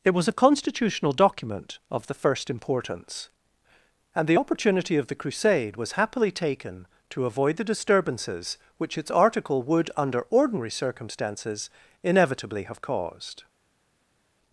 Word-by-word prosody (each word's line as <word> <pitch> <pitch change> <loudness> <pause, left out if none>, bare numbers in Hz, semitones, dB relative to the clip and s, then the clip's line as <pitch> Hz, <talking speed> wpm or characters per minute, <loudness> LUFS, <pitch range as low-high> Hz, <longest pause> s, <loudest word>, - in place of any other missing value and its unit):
It 190 -1 +5
was 180 -2 +2
a 225 - +3
constitutional 260 - +3
document 125 - +1
of - - -5
the - - -6
first - - 0
importance, - - -5 0.9
and 160 -1 +1
the 165 +1 +6
opportunity 200 - +2
of 145 -5 0
the 140 - -5
crusade 140 - +1
was 115 -1 -6
happily 215 +1 +1
taken 130 - -5 0.2
to 130 - -3
avoid 140 +6 +1
the 230 - -3
disturbances 180 - 0 0.2
which 165 0 -5
its 160 -1 -6
article 215 - +4
would 165 +4 +1
under 135 -5 0
ordinary 230 - +3
circumstances 105 -3 -5 0.3
inevitably 165 - +2
have - - -13
caused. - - -6
160 Hz, 130 wpm, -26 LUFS, 120-205 Hz, 0.9 s, the